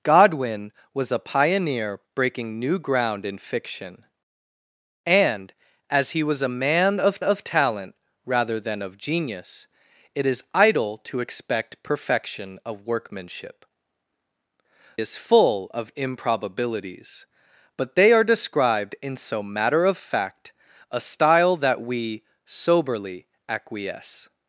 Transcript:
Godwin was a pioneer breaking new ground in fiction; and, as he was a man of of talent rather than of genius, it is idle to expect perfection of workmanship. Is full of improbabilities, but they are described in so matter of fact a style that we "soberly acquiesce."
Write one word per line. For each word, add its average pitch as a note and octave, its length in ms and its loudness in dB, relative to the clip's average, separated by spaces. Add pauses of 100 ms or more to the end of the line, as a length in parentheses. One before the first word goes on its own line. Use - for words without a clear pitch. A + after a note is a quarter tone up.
Godwin C3+ 680 4 (240)
was C3+ 160 -2
a A#2+ 80 0
pioneer C#3 800 -2 (140)
breaking A#2+ 440 -4
new D3 200 -2
ground A#2+ 440 -2
in G2 140 -8
fiction; - 680 -10 (1000)
and, C#3 480 2 (380)
as C#3 200 2
he D#3+ 120 0
was D3 180 0
a C3+ 80 0
man E3 500 0
of G3 240 0
of G3 220 0
talent A2+ 500 0 (300)
rather A#2+ 340 0
than G#2 240 -6
of F#2+ 140 -8
genius, C3+ 720 -6 (460)
it C#3+ 120 -2
is C3 180 0 (100)
idle D#3 440 2
to - 220 -8
expect - 640 -6
perfection G#2+ 800 -4
of G#2 220 -12
workmanship. G2+ 800 -8 (1300)
Is A2 180 -6
full B2 560 4
of A2+ 220 -8
improbabilities, A2+ 1300 -4 (520)
but C3 180 -6
they G#3 180 8
are A3 120 6
described A#2+ 760 0
in C3+ 140 -8
so A2 260 -6
matter A2 440 0
of F#3+ 120 2
fact - 560 -6 (380)
a A#2+ 80 -4
style E3+ 560 4
that C3 260 0
we A#2 440 -6 (200)
"soberly A#2 840 0 (200)
acquiesce." G2+ 800 -8 (200)